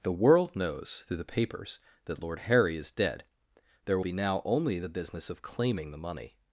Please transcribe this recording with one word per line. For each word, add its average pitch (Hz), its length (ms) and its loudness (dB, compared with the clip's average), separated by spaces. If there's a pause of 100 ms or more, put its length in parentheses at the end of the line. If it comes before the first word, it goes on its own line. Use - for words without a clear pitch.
The 92 80 0
world 139 440 6
knows, 82 500 -4
through 90 120 -4
the 85 80 -6
papers, - 540 -4 (260)
that 82 180 -6
Lord 82 180 -6
Harry 107 380 4
is 76 140 -10
dead. - 320 0 (640)
There 95 140 2
be 90 140 0
now 95 320 0
only 123 320 2
the 87 120 -4
business 85 400 -6
of 87 120 -8
claiming 101 500 -2
the 73 60 -12
money. 80 400 -10 (160)